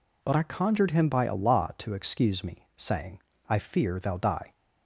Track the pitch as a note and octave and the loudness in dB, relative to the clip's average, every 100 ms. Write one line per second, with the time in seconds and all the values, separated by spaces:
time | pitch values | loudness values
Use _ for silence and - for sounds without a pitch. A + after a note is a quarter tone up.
0 | _ _ - D3 D#3+ - G3 G#3+ G3 D#3 | _ _ 0 0 0 -2 0 2 2 4
1 | D#3 C3 A2+ G2+ G#2 A#2+ E2+ - - G2 | 2 2 0 0 4 4 2 -6 -8 -6
2 | - - A#2 F#2+ F2+ - _ - - F2+ | -6 0 0 0 -6 -10 _ -8 -4 -2
3 | E2+ F2 _ _ - A2 - F#3+ G#2 F#2 | -4 -16 _ _ -2 -2 0 -2 0 -2
4 | G2+ F#2 G#2 E2 - _ _ _ | -4 -2 -2 -2 -8 _ _ _